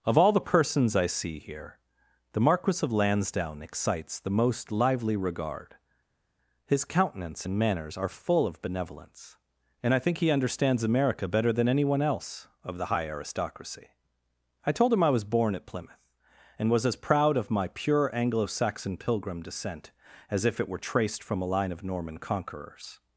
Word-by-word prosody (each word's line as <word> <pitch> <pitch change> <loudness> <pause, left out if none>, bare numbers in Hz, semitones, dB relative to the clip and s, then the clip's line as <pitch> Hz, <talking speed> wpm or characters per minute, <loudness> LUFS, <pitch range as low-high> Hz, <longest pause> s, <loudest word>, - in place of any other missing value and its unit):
Of - - +2
all 185 +6 +9
the 200 -2 +3
persons 140 -9 +3
I 90 - +4
see 85 -2 -3
here 75 - -13 0.6
the - - -1
Marquis 175 - +3
of 140 -7 0
Lansdowne 100 -7 0
excites 80 +1 -3
the 95 - -5
most 115 +3 +1
lively 115 0 +2
regard. 90 -4 -5 0.9
His 140 -1 +2
countenance 100 - -1
and 95 +3 -3
manners 95 -9 -1
are 95 +1 -2
full 175 - +1
of 85 -3 -13
benevolence 90 -1 -8 0.4
and 120 +2 +3
I 130 - +4
think 175 +5 0
he 165 -3 +3
understands 130 -2 +2
America 115 -3 +1
better 110 +5 +2
than 120 +1 +2
anyone 140 +2 +3
else 150 -2 -3 0.2
of 90 -1 -8
the 90 - -3
high 80 - -1
aristocracy. 75 -2 -7 0.7
I - - +2
told 240 +1 +3
him 195 -7 +5
I 155 - +5
was 120 -6 +1
born 115 0 +1
at 90 - -9
Plymouth - - -13 0.5
and 110 +1 +1
was 120 +1 +3
as 120 - +1
proud 150 -1 +3
of 115 -4 -1
my 100 -5 0
pure 145 -2 +1
Anglo 120 -3 +1
Saxon 95 +1 -3
Pilgrim 95 -7 -3
descent - - -8 0.4
as - - +1
if - - 0
it - - -1
were - - -6
traced 110 -2 -1
from 100 -4 -3
a - - -3
line 95 0 0
of 85 +3 -12
Norman 85 -4 -6
Conquerors. - - -8
110 Hz, 175 wpm, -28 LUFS, 95-140 Hz, 0.9 s, all